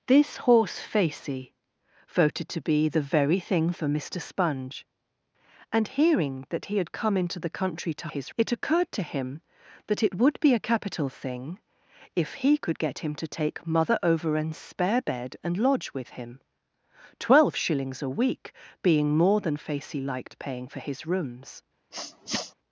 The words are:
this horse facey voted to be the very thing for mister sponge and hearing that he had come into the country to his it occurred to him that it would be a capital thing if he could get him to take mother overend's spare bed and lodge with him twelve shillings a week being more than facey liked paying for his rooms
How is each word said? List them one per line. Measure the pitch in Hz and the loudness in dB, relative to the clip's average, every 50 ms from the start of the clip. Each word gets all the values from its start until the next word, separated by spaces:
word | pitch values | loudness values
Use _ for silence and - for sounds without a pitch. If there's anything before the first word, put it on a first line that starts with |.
| _ | _
this | - 254 285 285 - - | 6 6 6 6 4 -2
horse | - - 247 240 226 214 170 - - | -2 4 6 6 6 6 2 -4 -12
facey | - - - 214 185 151 - - - - 139 131 131 - _ _ _ _ _ _ _ _ _ _ _ | -12 -2 0 2 2 2 -2 -6 -8 -6 -6 -6 -8 -12 _ _ _ _ _ _ _ _ _ _ _
voted | _ - - 160 156 - - - - | _ 2 2 2 4 2 -2 -8 -6
to | - 165 | -6 -4
be | - - 151 151 156 151 | 0 2 2 2 2 2
the | 143 160 143 | 2 0 0
very | 139 - 151 143 143 170 185 | 2 2 2 4 4 2 0
thing | - - 190 165 160 170 | 0 0 0 2 2 0
for | 175 - 165 | 0 -2 -2
mister | 143 147 151 - - - 170 | -2 -2 -2 -4 -6 -10 -10
sponge | - - - - 180 160 143 131 131 131 - - - _ _ _ _ _ _ _ _ _ _ _ _ _ _ - - _ | -10 -6 -2 0 0 0 0 -2 -6 -8 -12 -14 -16 _ _ _ _ _ _ _ _ _ _ _ _ _ _ -20 -10 _
and | - 226 220 | 0 0 0
hearing | - - - 302 339 320 214 156 139 131 131 135 _ | 0 0 2 2 4 4 2 0 -2 -4 -8 -8 _
that | - 165 - | -6 -6 -6
he | - 202 | -2 -2
had | 202 175 - | -2 -2 -2
come | - - - 220 202 | -6 -4 -2 0 2
into | 190 180 170 - 175 | 2 0 -2 -4 -6
the | 160 160 | -6 -6
country | - - 190 185 156 170 - 175 151 | -4 -2 -4 -4 -4 -4 -6 -6 -6
to | - - | -6 -8
his | 156 - 143 135 - - | -8 -8 -8 -8 -6 -2
it | - 226 - | -2 0 0
occurred | 240 - - - 302 339 359 _ | -2 -6 -2 -2 0 0 0 _
to | - - | -4 -8
him | 170 - - 139 127 127 135 160 _ _ _ _ - - - - _ - | -6 -4 -4 -4 -4 -4 -8 -12 _ _ _ _ -20 -20 -20 -20 _ -4
that | 214 196 226 | -2 0 0
it | - - | 0 2
would | 175 233 294 285 - | 4 2 2 2 4
be | - 294 254 | 4 4 4
a | 220 - | 4 2
capital | - 233 220 - 185 - - 147 131 | 0 -2 0 0 -4 -2 -2 -2 -4
thing | - - - 135 127 123 127 143 180 - _ _ _ _ _ _ _ - - - _ | -4 -6 -8 -8 -6 -6 -8 -10 -10 -12 _ _ _ _ _ _ _ -20 -20 -6 _
if | 185 156 - - | -2 -2 -2 -4
he | - - 277 294 | 0 4 4 4
could | 294 - 175 156 - | 4 2 -4 -2 -2
get | 160 143 127 - | -2 -4 -2 -2
him | - 151 151 | -4 -4 -4
to | - 165 | -4 -6
take | 151 - - 156 151 - - - | -8 -4 -2 -2 -2 -2 -4 -4
mother | 165 160 165 160 160 180 - | 0 2 2 4 4 2 2
overend's | - 175 165 156 170 160 151 156 151 160 156 - | 4 2 2 2 2 0 0 0 -2 -4 -6 -10
spare | - - - - 180 185 226 247 | -14 -18 -4 -2 0 0 0 0
bed | - - 131 123 123 131 - - | 0 -2 -4 -4 -6 -8 -10 -6
and | - 175 175 185 | -4 -4 -2 2
lodge | 226 269 277 - - - | 2 2 2 0 -2 -6
with | _ 135 123 - | _ -8 -8 -8
him | - - 120 117 123 - _ _ _ _ _ _ _ _ _ _ _ - - - _ _ | -10 -10 -10 -10 -12 -16 _ _ _ _ _ _ _ _ _ _ _ -20 -20 -20 _ _
twelve | - - 254 302 302 175 - | 4 6 8 8 8 4 0
shillings | - - - 160 139 135 135 127 - | -2 -2 0 0 0 0 -4 -4 -4
a | 147 131 | -4 -4
week | 131 180 247 262 - _ _ - _ - - - - _ | 0 0 0 0 0 _ _ -20 _ -20 -20 -20 -20 _
being | - 185 160 151 147 147 147 156 | 2 4 4 6 4 4 4 6
more | 170 190 208 214 | 6 4 4 2
than | 151 170 147 | 0 -2 -4
facey | 147 - - 151 139 - - - 143 | -4 -4 -6 -6 -6 -6 -6 -6 -6
liked | 135 139 131 131 - - - _ | -4 -4 -6 -6 -8 -12 -18 _
paying | - 143 127 123 127 127 | -8 -8 -6 -6 -8 -10
for | - 131 | -10 -10
his | - 143 135 - - | -8 -8 -8 -8 -4
rooms | 160 180 190 160 127 120 123 131 - - - _ _ _ _ _ _ - - - - - _ _ - - - - - _ _ _ _ | -4 -2 -2 -2 -6 -8 -12 -16 -18 -20 -20 _ _ _ _ _ _ -14 -14 -14 -14 -18 _ _ -8 -6 -6 -6 -10 _ _ _ _